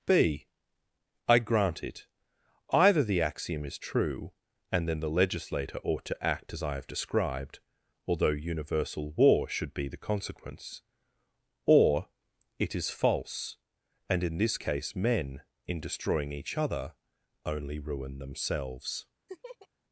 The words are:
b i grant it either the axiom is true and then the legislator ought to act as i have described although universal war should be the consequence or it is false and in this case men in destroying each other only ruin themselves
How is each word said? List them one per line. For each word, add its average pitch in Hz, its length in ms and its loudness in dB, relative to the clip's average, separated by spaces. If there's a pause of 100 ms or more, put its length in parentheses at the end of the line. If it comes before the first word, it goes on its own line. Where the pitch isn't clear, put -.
b 101 400 4 (800)
i 120 120 8
grant 107 440 2
it - 240 -10 (640)
either 170 320 6
the 98 180 2
axiom 76 440 -2
is 71 120 -8
true 87 540 -2 (400)
and 85 180 0
then 80 100 0
the 76 120 -2
legislator 80 720 0
ought 80 220 -2
to - 180 -6
act 80 300 -2
as 76 80 -6
i 73 140 -2
have 67 120 -8
described 69 720 -4 (480)
although 78 400 0
universal 78 640 -2
war 90 360 4
should - 260 -6
be 69 160 -4
the - 80 -12
consequence - 840 -8 (840)
or 92 420 6 (500)
it - 160 -2
is 87 160 -4
false - 680 -2 (500)
and 87 160 0
in 82 140 -2
this 107 180 0
case - 400 -4
men 90 480 -2 (240)
in 85 140 -4
destroying 76 520 -2
each 71 240 -8
other 85 380 -4 (500)
only 76 360 -4
ruin 67 400 -6
themselves 67 880 -6 (840)